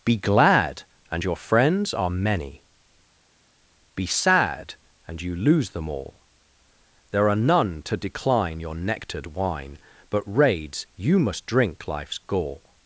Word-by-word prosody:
Be 115 0 +3
glad, 100 0 +4 0.3
and 85 +1 -3
your 90 -3 -1
friends 155 - +2
are 90 - -1
many; 90 -5 -3 1.3
Be 95 - -3
sad, 185 - +2 0.3
and 80 0 -9
you 90 0 -5
lose 135 - +3
them 80 -4 -8
all. 70 -3 -9 0.9
There 105 +1 +3
are 110 +4 +1
none 110 - +3
to - - -3
decline 105 -11 -1
your 80 -1 -8
nectared 90 0 -6
wine, 80 -6 -5 0.3
But 105 0 -1
raids 100 - +1
you 180 +7 +2
must 125 - -1
drink 115 - 0
life's - - -6
gall. - - -5
100 Hz, 135 wpm, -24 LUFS, 85-120 Hz, 1.3 s, glad